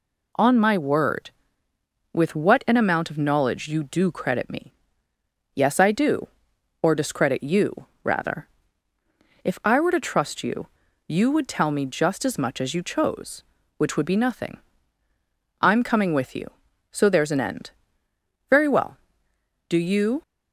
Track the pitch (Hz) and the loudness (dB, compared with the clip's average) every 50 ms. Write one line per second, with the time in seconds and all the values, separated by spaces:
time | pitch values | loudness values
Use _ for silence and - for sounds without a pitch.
0 | _ _ _ _ _ _ _ - 208 247 254 233 214 220 214 185 143 139 143 156 | _ _ _ _ _ _ _ 2 4 4 4 4 4 2 2 0 0 0 2 2
1 | 147 117 - - _ - _ _ _ _ _ _ _ _ _ _ _ _ _ _ | 2 0 -2 -4 _ -16 _ _ _ _ _ _ _ _ _ _ _ _ _ _
2 | _ _ - 170 165 156 - 156 151 190 233 269 - - 233 240 220 190 170 165 | _ _ 0 0 0 0 0 -2 2 2 2 2 2 2 2 2 2 2 0 0
3 | 170 - 151 156 147 147 143 147 135 123 92 - - 151 151 160 147 131 - 165 | -2 -4 -4 -2 0 2 2 2 2 0 0 -4 -6 -6 -6 -6 -6 -4 -2 0
4 | 190 180 - - - 139 127 120 - - - - - - _ _ _ _ _ _ | 0 0 -2 -4 -4 -4 -4 -4 -4 -8 -10 -12 -12 -16 _ _ _ _ _ _
5 | _ _ _ _ _ _ _ _ _ _ _ 131 135 143 - - 185 208 214 - | _ _ _ _ _ _ _ _ _ _ _ 0 0 0 4 2 2 2 2 0
6 | 294 269 131 - - _ _ _ _ _ _ _ _ _ _ _ - 165 156 147 | 0 0 0 -2 -4 _ _ _ _ _ _ _ _ _ _ _ 0 2 2 2
7 | 147 - - - 160 143 131 - - 139 170 208 170 120 - - - _ _ _ | -2 -6 0 0 0 0 0 -2 -4 -2 0 0 0 0 -4 -8 -18 _ _ _
8 | _ - 85 - - - - - - _ _ _ _ _ _ _ _ _ _ _ | _ -2 -2 -2 -4 -6 -8 -8 -10 _ _ _ _ _ _ _ _ _ _ _
9 | _ _ _ _ _ _ _ _ _ - 185 - - 208 233 277 320 359 349 320 | _ _ _ _ _ _ _ _ _ -6 -4 -2 0 2 2 4 2 2 0 -2
10 | - - - 170 147 - - - - 120 - - - _ _ _ _ _ _ _ | -4 0 0 0 0 0 -6 -8 -6 -6 -6 -6 -10 _ _ _ _ _ _ _
11 | _ - 151 180 220 262 285 320 269 - - - 165 151 147 143 139 131 - - | _ -4 0 0 2 2 2 0 -2 -4 -2 0 0 0 0 -2 -4 -6 -2 0
12 | 160 175 196 - - 262 - - 135 117 - - 131 131 147 175 175 - - 311 | 0 0 0 0 -4 -4 -2 -2 -4 -4 -2 -4 -6 -4 -4 -6 -6 -4 -2 -2
13 | 311 - - - - - - - _ _ _ _ _ _ _ _ 156 143 - - | -2 -2 -2 -6 -12 -16 -16 -18 _ _ _ _ _ _ _ _ -2 -2 0 -2
14 | 147 156 185 208 240 254 220 - - - - - _ _ _ _ _ _ _ _ | -2 0 0 0 0 -2 -4 -6 -12 -12 -12 -18 _ _ _ _ _ _ _ _
15 | _ _ _ _ _ _ _ _ _ _ _ _ - 175 202 240 240 - - 214 | _ _ _ _ _ _ _ _ _ _ _ _ 2 4 4 4 2 2 0 0
16 | 202 180 156 139 127 - - - - - _ _ _ _ _ _ _ _ _ - | 2 2 0 0 -2 -2 -8 -12 -12 -12 _ _ _ _ _ _ _ _ _ 2
17 | 214 208 185 160 151 147 156 135 120 92 - - - - _ _ _ _ _ _ | 2 4 4 2 2 2 -2 -2 -2 -4 -6 -10 -14 -18 _ _ _ _ _ _
18 | _ _ _ _ _ _ _ _ _ _ 262 285 302 294 247 151 - - - _ | _ _ _ _ _ _ _ _ _ _ 4 4 4 4 2 0 0 -2 -12 _
19 | _ _ _ _ _ _ _ _ _ _ _ _ _ _ 170 170 170 175 196 202 | _ _ _ _ _ _ _ _ _ _ _ _ _ _ -2 -2 0 0 0 0
20 | 202 214 247 320 _ _ _ _ _ _ | 0 0 -2 -4 _ _ _ _ _ _